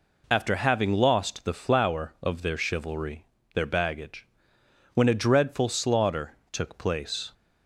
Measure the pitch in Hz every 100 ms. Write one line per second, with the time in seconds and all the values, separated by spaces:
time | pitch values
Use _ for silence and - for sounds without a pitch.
0 | _ _ _ 113 - 95 127 117 101 98
1 | 127 113 95 - - - - 127 104 80
2 | 80 _ - 85 101 - - 85 80 78
3 | 78 78 _ _ _ - 78 90 85 78
4 | 76 - _ _ _ _ _ _ _ -
5 | 123 113 117 135 143 - 120 - 123 117
6 | 104 82 73 _ _ - 85 - 95 80
7 | 71 - - _ _ _